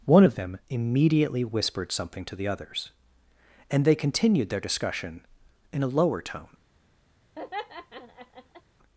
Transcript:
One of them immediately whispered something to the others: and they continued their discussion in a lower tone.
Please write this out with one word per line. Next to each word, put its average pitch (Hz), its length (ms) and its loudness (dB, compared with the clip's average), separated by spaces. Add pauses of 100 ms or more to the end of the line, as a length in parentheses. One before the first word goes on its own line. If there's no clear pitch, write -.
One 180 180 8
of 143 140 6
them 92 220 -8 (120)
immediately 131 720 2
whispered 107 480 -4
something 90 340 -8
to - 100 -12
the 95 120 -6
others: - 440 -8 (800)
and 143 120 2
they 156 120 6
continued 151 560 0
their 101 80 -4
discussion 90 680 -8 (480)
in 139 120 -4
a 131 40 -2
lower 135 320 0
tone. - 280 -14 (2500)